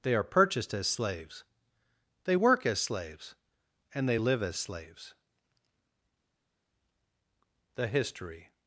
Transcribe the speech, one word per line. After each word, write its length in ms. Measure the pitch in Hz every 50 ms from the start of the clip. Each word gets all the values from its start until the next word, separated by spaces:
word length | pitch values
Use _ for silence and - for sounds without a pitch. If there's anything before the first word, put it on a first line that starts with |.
| -
They 120 | 131 120
are 80 | 107 98
purchased 500 | - - 185 196 190 - 131 - - -
as 140 | 101 92
slaves, 560 | - - - 117 101 92 82 80 78 - - - _ _ _ _ _ _ _ _ _ _ _ _ _ _ _ _
they 120 | - 185
work 320 | 180 208 247 262 254 -
as 160 | 123 104 -
slaves, 540 | - - 117 95 87 78 78 - - - - _ _ _ _ _ _ _ _ _ _ _ -
and 140 | 139 135
they 100 | 127 117
live 260 | 117 113 127 131 117
as 140 | 104 90 -
slaves. 580 | - - - 95 85 80 80 82 - - - - _ _ _ _ _ _ _ _ _ _ _ _ _ _ _ _ _ _ _ _ _ _ _ _ _ _ _ _ _ _ _ _ _ _ _ _ _ _ _ _ _ _ _ _ _ _ _ _ _ _ _ _
'The 120 | - 123
history 640 | 107 110 143 117 - - - 92 87 82 82 85 _ _ _ _